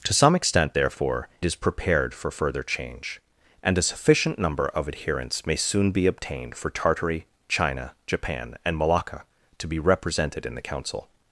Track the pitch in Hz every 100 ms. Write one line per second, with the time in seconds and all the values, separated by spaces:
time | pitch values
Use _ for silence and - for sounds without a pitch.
0 | - - 143 156 - 87 76 73 67 -
1 | 69 62 - _ 87 - - - - 80
2 | 65 - 82 - 73 67 - - 64 62
3 | - - _ _ _ _ 95 90 - -
4 | - 151 165 156 85 71 69 - 73 73
5 | - 69 64 - - 76 - 101 98 95
6 | 92 - - 67 62 - 80 - - 80
7 | 85 82 - _ _ - 80 65 64 _
8 | - - - 67 60 - 87 82 78 85
9 | - 73 - _ _ _ 80 80 78 92
10 | 87 82 76 - 60 60 - 69 - -
11 | - _ _